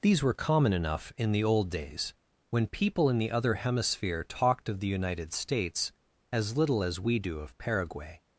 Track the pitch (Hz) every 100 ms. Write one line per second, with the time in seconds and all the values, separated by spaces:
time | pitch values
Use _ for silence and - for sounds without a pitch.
0 | 202 180 135 - - 156 127 90 78 76
1 | - - 110 104 107 110 92 85 73 76
2 | - _ _ _ _ 120 110 - 202 -
3 | 143 120 113 117 123 104 127 123 113 -
4 | 95 82 - - 127 127 - 98 101 95
5 | 92 85 82 - - 127 87 - - _
6 | _ _ _ 120 107 123 156 117 90 85
7 | 104 117 92 78 76 _ - 107 87 -
8 | 76 85 _